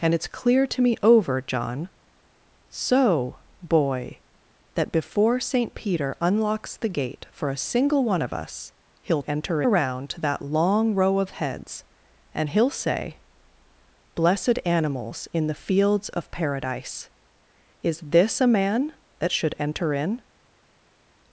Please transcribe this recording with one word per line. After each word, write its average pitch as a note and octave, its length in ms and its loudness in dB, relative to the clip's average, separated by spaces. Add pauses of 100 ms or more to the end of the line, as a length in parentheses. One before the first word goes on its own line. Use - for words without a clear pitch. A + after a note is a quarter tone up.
"And E3 120 2
it's E3 140 -2
clear B3+ 400 2
to - 140 -2
me A#3+ 220 2
over, G3 380 6
John! B2 480 -6 (800)
so, F#3 680 0 (240)
boy! C#3 560 0 (560)
that - 180 -2
before G#3+ 480 2
Saint - 360 -2
Peter D#3 440 -2
unlocks G#3+ 560 0
the A3+ 140 -4
gate C#3 420 -6
for C#3+ 200 -4
a C#3 120 -6
single C#4 400 2
one F#3+ 200 0
of - 100 -4
us, - 400 -10 (300)
he'll D3+ 240 0
enter D3+ 340 -2
around C#3 480 0
to - 100 -12
that D3 220 -2
long F#3+ 540 2
row F#3+ 240 2
of F#3+ 120 -2
heads, - 520 -8 (500)
and D3+ 160 -2
he'll A3 220 2
say: - 480 -4 (960)
"'Blessed E3+ 500 2
animals D3 680 -2
in D#3 140 2
the D3+ 80 -2
fields G3+ 540 2
of - 220 -8
Paradise, C3 760 -6 (760)
is D#3+ 160 -2
this E3+ 400 4
a B3+ 80 4
man A3+ 460 2 (260)
that E3 140 -2
should - 260 -2
enter D3+ 340 -2
in?' E3 280 -2 (1120)